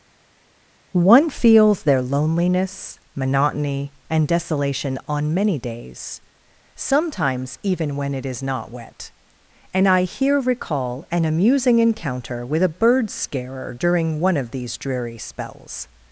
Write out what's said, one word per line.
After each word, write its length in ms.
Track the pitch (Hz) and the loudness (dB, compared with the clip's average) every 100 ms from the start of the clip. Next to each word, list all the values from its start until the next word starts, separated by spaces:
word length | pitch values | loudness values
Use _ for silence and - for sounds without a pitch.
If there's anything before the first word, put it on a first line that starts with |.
| _ _ _ _ _ _ _ _ _ | _ _ _ _ _ _ _ _ _
One 380 | 180 175 247 330 | 2 6 6 6
feels 500 | - 233 220 214 208 | 2 6 8 6 4
their 220 | 147 131 | 2 2
loneliness, 960 | 127 139 156 165 180 180 190 - - - _ - | 2 0 0 0 2 0 -2 -6 -10 -12 _ -4
monotony, 800 | 131 135 143 147 147 139 139 - - | 0 2 0 0 -2 -4 -6 -10 -2
and 160 | 160 151 | 0 2
desolation 720 | 170 - 147 143 135 139 131 - | 0 0 0 0 -2 -4 -6 -4
on 260 | 147 151 | -2 0
many 240 | 170 214 151 | 0 0 0
days, 640 | 120 117 123 127 - - _ _ _ _ _ | -4 -8 -12 -12 -12 -12 _ _ _ _ _
sometimes 840 | - - 277 339 - 147 127 131 - | -10 0 0 0 -2 -2 -2 -6 -6
even 320 | 196 185 151 | -4 -2 -2
when 200 | 139 139 | -2 -4
it 100 | 135 | -4
is 180 | 131 123 | -6 -6
not 300 | 135 127 - | -4 -4 -6
wet, 380 | 120 113 - - _ _ _ _ _ - | -12 -14 -16 -18 _ _ _ _ _ -4
and 120 | 190 196 | 0 4
I 180 | 185 | 2
here 360 | 180 - 269 285 | 0 0 2 2
recall 640 | 247 247 - 147 123 127 - | 0 -2 -2 -2 -2 -6 -4
an 160 | 175 160 | 0 0
amusing 520 | 156 208 269 247 233 | 2 2 4 4 4
encounter 680 | 226 220 147 127 - 120 123 | 4 0 -4 -6 -6 -8 -2
with 160 | 156 | 0
a 80 | 180 | 0
bird 400 | 160 226 262 226 | 2 2 2 0
scarer 680 | - - 131 127 131 123 120 | -6 -6 -6 -6 -8 -8 -2
during 400 | 175 175 165 156 | 0 2 0 0
one 200 | 180 160 | 0 0
of 120 | 120 | -2
these 280 | 131 123 - | -6 -6 -6
dreary 400 | 135 127 120 117 | -4 -4 -4 -8
spells. 680 | - - 113 113 - - - - - | -12 -8 -10 -10 -10 -10 -10 -16 -20